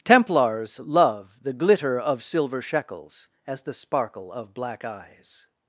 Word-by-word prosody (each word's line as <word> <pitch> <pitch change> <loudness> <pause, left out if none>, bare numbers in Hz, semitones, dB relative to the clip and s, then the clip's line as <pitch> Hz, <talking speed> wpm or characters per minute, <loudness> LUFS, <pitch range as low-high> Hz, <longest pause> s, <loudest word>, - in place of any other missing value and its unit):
Templars 125 - +5
love 115 - +2
the 135 - -3
glitter 140 -4 +3
of 120 -1 -1
silver 135 -5 0
shekels - - -5 0.2
as 135 0 -7
the 145 - -8
sparkle 115 -9 -4
of 110 -5 -11
black 125 -2 -8
eyes. 100 -6 -10
125 Hz, 135 wpm, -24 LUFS, 110-145 Hz, 0.2 s, Templars